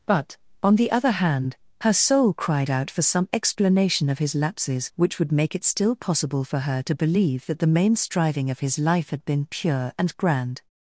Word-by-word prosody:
But, - - -1 0.3
on 200 +2 +6
the 235 +1 +1
other 245 +3 +2
hand, 140 - -1 0.2
her 220 -1 +3
soul 265 0 +5
cried 145 -5 -2
out 135 0 -2
for 170 - -4
some 180 +4 +3
explanation 190 -8 +2
of 140 - -3
his 150 -1 -2
lapses 145 - -2
which 175 +2 0
would 165 -3 -2
make 155 +3 0
it 185 - 0
still 215 +4 +3
possible 150 - -1
for 140 +2 -4
her 135 -1 -3
to 160 +1 -3
believe 155 -4 0
that 160 0 -5
the 160 -2 +2
main 205 +7 +3
striving 155 -10 -1
of 130 - -6
his 135 -1 -1
life 165 +1 0
had 150 -1 -7
been 145 -1 -3
pure 135 -9 -3
and 175 -2 -2
grand. 130 -8 -2
155 Hz, 205 wpm, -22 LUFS, 140-185 Hz, 0.3 s, on